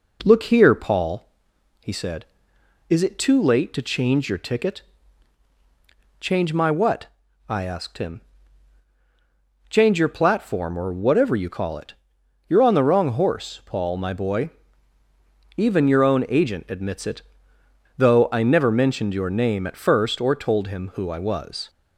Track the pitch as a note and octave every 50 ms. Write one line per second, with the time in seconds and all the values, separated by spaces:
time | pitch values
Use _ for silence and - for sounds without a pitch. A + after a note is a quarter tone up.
0 | _ _ _ _ - F#3 A3+ A3+ - - A#3 A#3+ G#3 C#3+ G#2+ - - - A2 F#2
1 | E2+ E2 F2 - _ _ _ _ _ _ _ _ _ _ _ _ _ - G2 -
2 | - F#2 E2 D#2+ - _ _ _ _ _ _ _ _ _ _ _ _ _ E3+ E3
3 | F#3 - - - - - C4+ C4+ G#3 C3+ A2+ B2+ - - - - B2+ - - -
4 | B2+ B2 C3+ C#3+ C#3+ - G2+ F2 - - B2 A#2+ - F#3 - - _ _ _ _
5 | _ _ _ _ _ _ _ _ _ _ _ _ _ _ _ _ _ _ _ _
6 | _ _ _ _ - - F#3 F#3 F3+ D#3+ D#3 E3 E3 D#3+ D3+ D#3+ G#3+ A3+ - -
7 | - - _ _ _ _ _ _ _ - A#2 G2+ F#2 F#2 F2+ E2 - - _ -
8 | G2 E2+ E2 - _ _ _ _ _ _ _ _ _ _ _ _ _ _ _ _
9 | _ _ _ _ _ _ _ _ _ _ _ _ _ _ - G#3+ A3 A3 G3+ E3
10 | E3 D#3 - - D#3+ F3+ G#3+ - - - - F#2 F2 E2 F2 F2 F2 F#2+ F2+ F2+
11 | G2 B2 D3+ A3 C#4+ B3 C3+ G#2 F2+ F2 - - G2 E2 D#2 D2 - - - _
12 | _ _ _ _ _ _ _ _ _ _ D#3 G#3 C4 A#3+ G#3+ D3+ C3 C#3 F3 G3
13 | F#3 C3+ A2+ C3 F#3 F3 - - - - - - _ - - G2 F2+ F2 F2+ F#2
14 | F#2 F#2 F#2+ F#2 G2 F#2+ G2 G#2+ D3 E3 _ _ _ _ _ _ _ _ _ _
15 | _ _ _ _ _ _ _ _ _ _ _ - G#3 A#3+ G3 E3+ C#3+ C#3 C3+ C3+
16 | C3+ C3+ C3+ C3 B2 - B2 D3 F3 A#2+ G2+ E2+ - - G2+ F#2 G2 G2 F#2 -
17 | - G2 - - - - _ _ _ _ _ _ _ _ _ _ _ _ _ -
18 | C3 B2 A#2+ A#2+ A#2+ - A#2 A2+ A2+ A#2+ D3+ E3+ C#3 A#2+ A2 A#2+ C3 C3+ B2 -
19 | B2+ G2+ F#2+ G2 F#2 F2+ F#2+ A2 A#2+ A#2 G#2+ G2 F#2 F2+ - - - G3 D3+ A2+
20 | G#2+ A#2 - - B2 B2+ C#3+ C#3+ - - A2+ G#2+ G2 F#2+ G2+ F#2 F#2 F#2+ - -
21 | G2 E2+ E2 E2+ F#2 G#2+ G2+ E2 - G1+ - - - - _ _ _ _ _